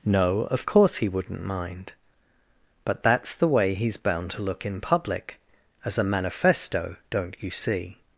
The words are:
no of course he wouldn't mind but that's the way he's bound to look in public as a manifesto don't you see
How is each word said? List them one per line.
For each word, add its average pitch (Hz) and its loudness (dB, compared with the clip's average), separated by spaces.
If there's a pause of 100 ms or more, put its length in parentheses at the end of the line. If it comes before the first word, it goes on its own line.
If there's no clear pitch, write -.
no 98 4
of - -2
course - 4
he 107 0
wouldn't 92 -6
mind 92 -6 (920)
but - -2
that's - 4
the 170 2
way 104 2
he's 107 -2
bound 90 -2
to 110 -8
look 95 -6
in 98 -6
public - -2 (460)
as 104 -2
a 107 2
manifesto 92 0 (140)
don't 95 -4
you 92 -6
see 92 -4 (180)